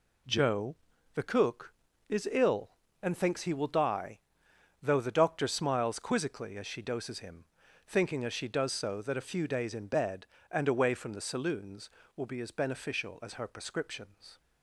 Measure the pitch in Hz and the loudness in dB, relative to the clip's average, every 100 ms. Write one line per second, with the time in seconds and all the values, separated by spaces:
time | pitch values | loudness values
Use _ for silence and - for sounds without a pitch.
0 | _ _ 135 143 135 104 113 160 _ _ | _ _ -2 4 4 4 -2 -8 _ _
1 | _ - - 247 143 - - _ _ _ | _ -6 0 4 4 2 -18 _ _ _
2 | _ 208 - 262 233 107 107 _ _ _ | _ -2 0 4 4 4 -4 _ _ _
3 | 190 175 180 175 185 143 143 160 139 98 | -4 2 0 0 -2 -2 0 2 2 0
4 | 92 110 _ _ _ _ _ _ 131 143 | -6 -12 _ _ _ _ _ _ 2 2
5 | 120 139 160 - 131 - 147 127 117 - | 4 6 6 4 -2 0 0 2 2 -2
6 | - 240 151 - 110 101 101 - 113 117 | 0 0 0 -6 -10 -8 -8 -8 -4 -4
7 | - 113 90 85 - _ _ - - 190 | -6 -10 -12 -16 -20 _ _ -20 0 2
8 | 180 147 120 - 117 139 135 - 113 101 | 2 0 -4 -4 -2 0 0 0 -2 -2
9 | 107 131 - 185 151 131 117 110 101 156 | -2 -4 -4 -2 0 0 -2 -4 0 0
10 | 110 95 - - _ - 143 123 127 123 | 0 -4 -14 -20 _ 0 2 6 4 4
11 | 123 101 - 131 156 120 98 101 - - | -4 -8 -4 -2 -2 -4 -6 -12 -16 -20
12 | - - 123 127 117 - 135 127 - 123 | -18 -8 -6 -6 -6 -2 -2 -2 -4 -4
13 | 101 95 110 - 113 - - 170 - - | -6 -10 -12 -8 -8 -8 -6 -4 -4 -10
14 | 101 _ - - _ _ | -14 _ -20 -20 _ _